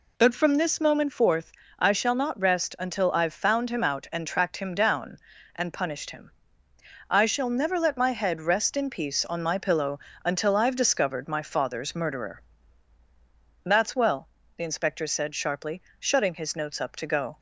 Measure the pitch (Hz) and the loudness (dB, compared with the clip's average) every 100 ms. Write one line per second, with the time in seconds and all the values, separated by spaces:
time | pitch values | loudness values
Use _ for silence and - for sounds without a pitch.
0 | _ _ 240 - 302 285 320 - 311 294 | _ _ 4 6 4 4 2 2 2 2
1 | 294 - 214 160 - _ - - 190 196 | 0 2 2 2 -4 _ -20 0 0 2
2 | 240 247 285 - 185 180 - - 185 202 | 0 0 -2 0 2 2 -2 -6 -6 0
3 | 185 170 165 - 196 226 240 240 165 139 | 0 2 -2 0 0 2 0 -2 -2 -2
4 | - 170 160 - 180 - 190 180 214 143 | -6 -8 -4 0 -2 -2 -6 0 2 0
5 | - - - - - - 175 - 175 147 | -4 -16 -20 -20 -20 -6 -6 -4 -4 -4
6 | - - - _ _ _ _ _ - - | -10 -14 -20 _ _ _ _ _ -20 -20
7 | - 190 220 - 254 240 311 359 330 262 | 2 4 4 2 0 0 0 2 0 2
8 | 254 226 196 165 160 190 - 285 277 - | 0 2 -2 0 2 2 2 -2 -4 -4
9 | 147 - - 170 165 190 196 165 143 143 | -4 -4 -4 -2 -2 0 2 2 2 -4
10 | - - 170 185 208 202 240 254 - - | -12 -4 -2 0 2 2 2 2 0 2
11 | 139 127 139 151 151 156 135 120 143 170 | 0 -2 -4 -6 -2 -2 -2 -2 -6 -4
12 | 160 135 101 92 _ _ _ _ _ _ | -4 -4 -8 -10 _ _ _ _ _ _
13 | _ _ _ _ _ _ 180 208 214 262 | _ _ _ _ _ _ 2 2 2 2
14 | 226 135 - _ _ - 170 - 156 - | 2 2 -6 _ _ -8 -6 -2 -2 -2
15 | 156 - 151 - 156 143 151 170 _ _ | -4 -2 -4 -4 -4 -4 -6 -10 _ _
16 | - 277 196 170 156 160 151 - 127 - | 0 2 2 -2 -8 -4 -6 -6 -8 -6
17 | 151 151 123 - | -2 -2 -2 -8